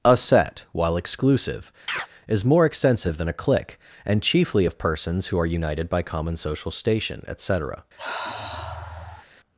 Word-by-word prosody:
A 125 +1 +8
set, - - +3
while 85 0 0
exclusive, 130 +8 +1 0.5
is 110 -2 0
more 160 +6 +7
extensive 120 - +2
than 85 - -4
a 85 - -2
clique, - - -1 0.3
and 105 +1 0
chiefly 160 - +4
of 85 - -2
persons 85 +3 -1
who 95 - -1
are 85 - +2
united 80 0 -3
by 90 -1 0
common 80 0 -5
social 75 -2 -5
station, 110 -2 -2
et - - -9
cetera. - - -3
90 Hz, 145 wpm, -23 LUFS, 85-115 Hz, 0.5 s, A